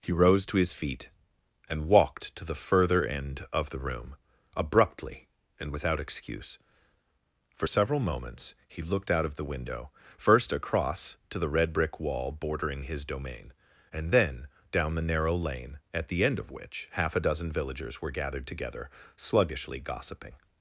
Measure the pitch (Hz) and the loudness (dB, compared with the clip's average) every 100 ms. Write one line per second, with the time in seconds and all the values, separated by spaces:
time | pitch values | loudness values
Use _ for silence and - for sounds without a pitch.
0 | - 85 90 98 92 98 90 - 73 65 | -2 6 8 6 4 2 2 0 -6 -6
1 | - _ _ _ _ _ - 78 78 101 | -12 _ _ _ _ _ -8 -6 6 8
2 | 76 - - - 82 - - 95 90 90 | 8 -2 -12 -10 -8 -8 4 4 6 4
3 | 62 71 69 67 - 78 73 67 67 60 | 2 -4 -6 -10 -4 -4 -4 -6 -6 -8
4 | 58 69 _ _ _ - 76 110 104 - | -10 -18 _ _ _ -6 4 4 4 0
5 | - - _ _ _ _ 73 73 85 80 | -12 -12 _ _ _ _ -8 -4 -2 -2
6 | 67 - - 52 - - _ _ _ _ | -2 -6 -6 -10 -8 -10 _ _ _ _
7 | _ _ _ _ _ - 82 - 107 143 | _ _ _ _ _ -2 2 4 4 2
8 | 101 64 60 - - - _ - 80 98 | 0 -2 -6 -6 -6 -8 _ -10 -2 -2
9 | - 85 78 71 71 67 62 60 62 _ | 0 0 0 -4 -6 -6 -6 -8 -10 _
10 | - - - 113 - 73 - 101 69 76 | -20 -2 6 6 6 -2 0 0 0 -2
11 | - - _ - 80 78 82 80 80 - | -4 -6 _ -4 0 2 2 2 0 0
12 | 76 65 65 76 76 76 76 69 69 76 | -4 -2 -4 -4 -4 -2 -4 -4 -6 -8
13 | 71 69 65 57 - _ _ _ _ - | -6 -8 -8 -12 -18 _ _ _ _ -6
14 | 82 120 82 62 64 _ _ 87 80 80 | 4 4 4 -2 -14 _ _ 0 0 0
15 | 80 80 80 87 80 64 62 73 _ 85 | 0 2 2 0 -2 -6 -10 -16 _ -8
16 | 78 87 120 104 55 - - - - - | -4 0 0 0 -8 -14 -12 -12 -10 -4
17 | 80 90 80 78 82 78 67 67 58 - | -2 0 0 0 -2 -4 -4 -6 -8 -6
18 | 76 67 71 67 64 - 60 58 - - | -6 -6 -6 -6 -8 -8 -8 -8 -12 -16
19 | - - - 110 85 64 - 64 - 58 | -20 -6 2 4 2 -2 -6 -6 -6 -6
20 | - - - - _ _ | -6 -10 -16 -20 _ _